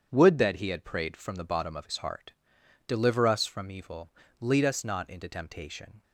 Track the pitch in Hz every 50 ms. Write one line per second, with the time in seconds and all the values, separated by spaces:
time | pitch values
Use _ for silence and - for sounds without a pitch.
0 | _ _ - 127 160 190 170 135 117 101 92 85 104 95 90 85 _ - - 90
1 | 82 80 85 - - - 98 87 85 82 85 82 82 85 78 76 73 - - -
2 | - - - - _ - _ _ _ _ _ _ _ _ _ _ _ - 123 110
3 | 117 120 113 123 120 113 110 - - - - 107 95 95 95 95 90 - 82 82
4 | 82 - _ - - _ _ _ 117 120 135 139 139 139 131 - - 110 101 90
5 | 90 - 92 87 95 87 - 92 82 80 - 90 80 78 - - - - 101 110
6 | _ _